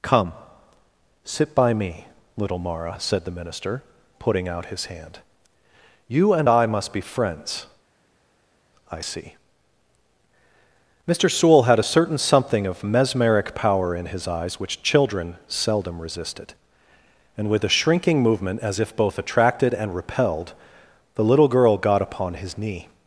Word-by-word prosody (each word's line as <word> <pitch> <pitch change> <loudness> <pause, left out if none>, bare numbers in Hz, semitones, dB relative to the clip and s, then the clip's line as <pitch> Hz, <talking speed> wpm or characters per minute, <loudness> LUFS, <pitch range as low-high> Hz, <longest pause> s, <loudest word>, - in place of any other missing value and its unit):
"Come, - - +2 0.9
sit 150 0 -2
by 125 -4 +4
me, 95 -6 -6 0.3
little 100 -4 -4
Mara," 85 -1 -7
said - - -2
the 95 - -9
minister, 85 -2 -8 0.3
putting 90 -1 -2
out 85 -1 -8
his - - -6
hand; - - -16 0.9
"you 180 - +4
and 155 -7 +3
I 120 0 +6
must 105 -3 -4
be - - -4
friends, - - -5 1.2
I - - -10
see." - - -9 1.7
Mister 170 +2 +2
Sewell 160 -6 +7
had 120 -1 +6
a 110 - +3
certain 160 +2 +2
something 130 -7 +3
of 90 +1 -7
mesmeric 120 -1 +2
power 95 -5 0
in 85 0 -8
his 90 0 -9
eyes 85 0 -5
which - - -6
children 100 - +1
seldom 100 -6 -2
resisted; 80 0 -10 0.8
and 105 0 -5
with 105 0 +1
a - - +5
shrinking 165 -3 +3
movement, 110 -2 0
as 105 -1 -4
if 110 0 -3
both 105 -4 0
attracted 120 +1 +2
and 105 -4 -5
repelled, 90 - -3 0.6
the 110 - 0
little 135 +5 +6
girl 120 -4 +5
got 100 0 +2
upon 90 -2 -6
his 95 0 -11
knee. 100 -5 -8
105 Hz, 145 wpm, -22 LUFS, 90-125 Hz, 1.7 s, Sewell